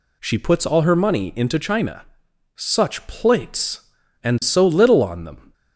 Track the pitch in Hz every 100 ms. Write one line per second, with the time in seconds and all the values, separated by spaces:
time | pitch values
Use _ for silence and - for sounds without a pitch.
0 | _ _ - 110 - 170 - 160 156 170
1 | 208 143 92 117 123 156 - 214 135 -
2 | - _ _ _ _ - - - 190 -
3 | - - 220 226 - - - - _ _
4 | _ _ 120 120 - 185 185 160 240 196
5 | 101 85 82 71 - _ _